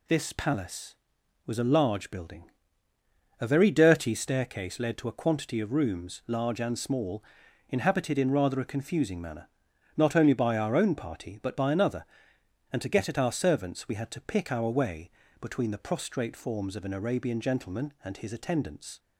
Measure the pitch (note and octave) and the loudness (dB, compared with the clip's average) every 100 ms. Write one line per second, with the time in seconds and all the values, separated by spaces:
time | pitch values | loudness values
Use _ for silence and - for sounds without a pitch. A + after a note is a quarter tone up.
0 | _ D#3+ - - D#3+ A2 F2+ - - _ | _ 0 0 -4 -2 -2 -4 -12 -14 _
1 | _ _ _ _ - A2+ A#2+ D#3 C3+ G2+ | _ _ _ _ -6 -2 4 4 4 0
2 | - F#2+ E2+ D#2 E2 _ _ _ _ _ | -6 -10 -10 -14 -18 _ _ _ _ _
3 | _ _ _ _ A2+ D3+ G3+ C#3+ D#3+ D3+ | _ _ _ _ 2 4 6 8 8 8
4 | A#2+ G#2+ - C3 B2 - F2+ - A#2 A#2 | 2 -4 -2 -2 -2 -6 -8 -6 -6 -4
5 | A#2+ - E3 D3 - A#2 G#2+ C#3+ C3 F2+ | -8 -2 0 0 -2 -4 -2 0 0 -2
6 | F2 - - A#2 A#2 A#2 A#2+ A#2+ - C3 | -8 -14 -4 -2 -2 -2 -4 -4 -2 -2
7 | F#2+ G#2 _ - - _ _ B2+ D3 F#3+ | -2 -6 _ -20 -20 _ _ 0 2 0
8 | - C#3 C3 C#3+ C#3 C3 B2 C#3+ C3+ E3+ | 0 0 2 4 2 0 -4 -6 -2 -2
9 | C3+ F2 E2+ D#2 - _ _ _ _ - | 0 -4 -8 -12 -16 _ _ _ _ 2
10 | D3+ E3 D3+ C3 A#2 A2 G#2+ C3+ G#3 - | 4 8 6 6 4 2 2 2 2 0
11 | E2+ E2 - G#2 - - C3+ D#3+ F3 E2+ | -6 -10 -12 -8 -6 -2 0 2 2 0
12 | - - _ _ _ _ _ B2 - G3+ | -14 -20 _ _ _ _ _ -6 0 0
13 | F3+ D3 B2 - F#3 D#3 F2+ F2+ - G#2+ | 0 0 0 2 2 2 -2 -10 -8 -6
14 | A2+ - - G#3 - A#2+ A#2 B2 A#2+ D#2+ | -6 -10 -2 -2 -2 -2 0 0 0 -4
15 | E2+ _ _ _ A#2 - A2+ G2+ - E3+ | -14 _ _ _ -8 -2 -2 -2 -4 -6
16 | - - A#2 - C3+ A2 G2 G2 G2 G2 | -4 -4 -6 -6 -6 -4 -4 -6 -6 -4
17 | A2+ B2 B2 A#2 C3+ C3 - G2 D3 _ | -2 -2 -2 -2 0 -2 -2 -6 -6 _
18 | F#2+ F#2+ G#2 A#2 - E3+ G2+ D2 - - | -12 -10 -10 -8 -2 -2 -2 -10 -16 -20
19 | _ | _